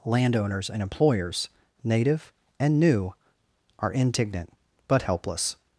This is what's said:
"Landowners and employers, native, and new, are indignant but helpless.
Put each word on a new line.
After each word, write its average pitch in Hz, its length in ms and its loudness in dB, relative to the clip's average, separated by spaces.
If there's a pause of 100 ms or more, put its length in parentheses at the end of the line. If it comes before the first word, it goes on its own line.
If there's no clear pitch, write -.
"Landowners 113 640 0
and 107 120 -6
employers, 98 680 0 (340)
native, 120 480 0 (280)
and 147 200 2
new, 110 340 2 (680)
are 104 120 -2
indignant 120 640 -2 (340)
but 135 160 2
helpless. - 540 -4 (240)